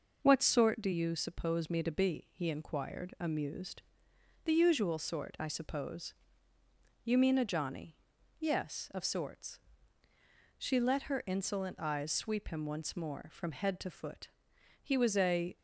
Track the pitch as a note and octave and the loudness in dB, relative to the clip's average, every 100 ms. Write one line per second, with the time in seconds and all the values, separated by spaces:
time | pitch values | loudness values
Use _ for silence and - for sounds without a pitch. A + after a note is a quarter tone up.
0 | _ _ C4+ C4+ - B3+ A3+ - G3 E3+ | _ _ 6 6 6 6 4 4 -2 0
1 | E3 E3 - - E3+ E3 D#3 E3+ D#3+ D3+ | 0 -2 -4 -4 0 0 0 0 0 2
2 | F#3+ D3+ - - E3+ D3+ - D3 C3+ - | 0 0 -10 -4 -4 -4 -4 -4 -4 -6
3 | F3+ - E3+ D#3 C#3+ D#3+ F3+ - _ _ | -8 -4 -2 0 -2 -6 -10 -14 _ _
4 | _ _ _ _ - D#4+ F4 C#4 F#3+ D#3+ | _ _ _ _ 2 6 6 4 2 0
5 | - D#3+ - - D#3 - D#3+ D3+ C#3 E3+ | -2 -4 -4 -4 -4 -4 -4 -4 -4 -8
6 | - - _ _ _ _ _ _ _ _ | -12 -16 _ _ _ _ _ _ _ _
7 | - B3 C4 C4 A#3 E3+ C3+ - E3 - | 2 4 6 4 2 0 -2 -6 -12 -18
8 | _ _ _ _ D#4+ G#3 D3+ - - F#3+ | _ _ _ _ -2 0 -2 -10 -8 -6
9 | - F#3 D3 - - - - - _ _ | -4 -4 -4 -8 -14 -16 -20 -20 _ _
10 | _ _ _ _ _ _ - B3+ A#3+ C4+ | _ _ _ _ _ _ 0 2 2 0
11 | - C#4 - F#3+ - G3 F#3+ - D#3+ D3 | 0 -4 -2 -2 -2 -4 -4 -4 -4 -2
12 | D3+ - - G#3+ - D#3 D3+ D3+ - - | -2 -4 -2 -4 -4 -4 -4 -4 -6 -6
13 | D#3+ C#3 - - E3+ C3+ G3 F#3 F3 - | -6 -6 -10 -8 -8 -2 -4 -2 -10 -8
14 | D3+ - - _ _ _ _ _ - C4+ | -10 -10 -18 _ _ _ _ _ -2 2
15 | A#3+ G3 F3+ F3 E3+ - | 4 4 4 4 0 -6